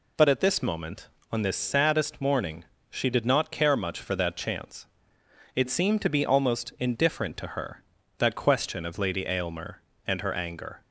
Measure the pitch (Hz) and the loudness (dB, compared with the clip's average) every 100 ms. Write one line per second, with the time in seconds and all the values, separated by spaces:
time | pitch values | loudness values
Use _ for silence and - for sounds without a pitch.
0 | _ - 147 135 190 - 120 82 80 87 | _ 4 4 6 2 2 -2 -2 -6 -10
1 | - _ _ 110 101 - - 143 151 151 | -14 _ _ -2 0 -2 -2 2 2 2
2 | - - 139 139 85 80 - _ _ - | -2 -4 0 0 0 -8 -16 _ _ -4
3 | 131 117 110 139 156 - 151 131 90 - | 0 0 2 2 0 0 2 2 0 -6
4 | - 92 87 - - 98 - - - _ | -4 0 0 -2 -6 -6 -8 -16 -20 _
5 | _ _ _ - - - 127 - 190 214 | _ _ _ -20 -6 -2 0 2 2 2
6 | 165 143 143 139 135 117 - - 127 117 | 2 0 4 4 4 0 -4 -2 -2 2
7 | 160 - 95 - - - - - _ _ | 0 0 -6 -4 -8 -6 -8 -12 _ _
8 | _ _ 117 - - 131 - 95 85 87 | _ _ 0 4 2 4 0 -4 -6 -2
9 | 95 92 - 92 87 82 82 - _ _ | -2 0 -2 -2 -2 -6 -10 -14 _ _
10 | - 95 98 90 87 85 - - _ | -4 -2 -2 -2 -4 -6 -10 -12 _